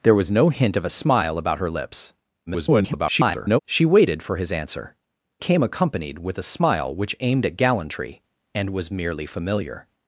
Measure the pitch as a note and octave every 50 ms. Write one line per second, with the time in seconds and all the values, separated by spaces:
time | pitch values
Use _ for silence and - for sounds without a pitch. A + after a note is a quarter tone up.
0 | - A#2 A2 G2+ F#2+ F2 G2+ A2 C#3+ E3+ C#3 - C3 G#2 E2+ G2+ E2 D2 - -
1 | - D#3 C3 A2 E2+ D#2+ D#2+ E2 D#2+ F2 D#2+ D2+ F#2 E2+ E2 D#2+ B1 - - -
2 | - - _ _ _ _ _ _ _ E2+ F#2 F2+ D#2 - D3 A2 G2 - - D2+
3 | E2 D#2 - - C3 G#2 F2 A#1 - G2+ G#2+ C3+ _ - - - E3 D#3 F3 G#3+
4 | G3 F#2+ D#2 D#2+ - - G2 E2+ F#2 E2+ F#2 D#2+ D#2 - - C2+ A1 - _ _
5 | _ _ _ _ _ _ _ _ - - F3 F3 B2+ G#2+ - - G3 D3+ - F#2
6 | D#2 D2 C#2+ D#2+ E2+ F#2 F#2 - - - - - E3+ D#3+ G#2+ D#2+ C2+ C2 D2+ F2+
7 | G#2 G2+ - _ B2 B2 C3 C3+ A2 E2+ E2 F#2 B2 B2+ B2+ G2+ D#2+ D2+ - -
8 | C#2 B1 - _ _ _ _ _ _ _ _ G#2 G2+ G2 F#2+ F#2+ F2 E2 G2 F#2
9 | E2+ E2+ E2 D2+ D2+ D2 - - F2 F#2 G#2 G#2 F2 C#2 A#1 - - _ _ _
10 | _